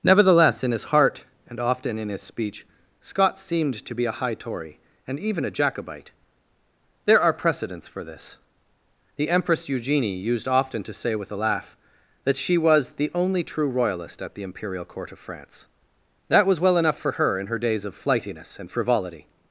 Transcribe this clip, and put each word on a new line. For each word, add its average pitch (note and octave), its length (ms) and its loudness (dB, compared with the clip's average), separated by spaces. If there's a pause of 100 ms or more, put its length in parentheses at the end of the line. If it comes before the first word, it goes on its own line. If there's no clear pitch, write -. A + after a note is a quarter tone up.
Nevertheless, F3 600 6
in B2 80 0
his A2+ 140 -2
heart, C#3+ 400 2 (220)
and A#2+ 120 -10
often A#2+ 400 -2
in G#2+ 100 -4
his G2 120 -4
speech, - 440 -6 (360)
Scott - 360 0
seemed D3+ 480 -2
to A#2+ 100 -8
be A#2+ 100 0
a A2+ 60 0
high B2 220 -4
Tory, F2 460 -8 (260)
and C3+ 140 -6
even F#3 260 -2
a G#2 60 -2
Jacobite. F#2 600 -4 (920)
There G#3 160 6
are D#3+ 120 2
precedents G2+ 540 -4
for F#2+ 160 -10
this. D#2+ 340 -14 (800)
The D3+ 120 -2
Empress F3 400 0
Eugenie B2+ 460 0
used A2 320 -2
often C3 360 0
to G#2+ 100 -8
say A2+ 220 -2
with G#2 160 -6
a G#2+ 40 -6
laugh G#2 420 -2 (460)
that C#3 140 2
she F3 200 0
was D#3 340 4
the D3 220 -2
only F3+ 300 0
true D3+ 260 -2
royalist G2+ 520 -2
at F#2 140 -8
the G2+ 80 -6
imperial F#2 420 -6
court - 260 -10
of D#2+ 80 -16
France. - 480 -14 (600)
That F3+ 180 6
was F#3 120 2
well F3+ 180 4
enough E3 200 2
for C3+ 160 -4
her A2+ 260 0
in G2+ 80 -6
her A2+ 120 -4
days A2 260 0
of G2 100 -6
flightiness G#2 640 -4
and F#2 120 -10
frivolity. G2 560 -2 (240)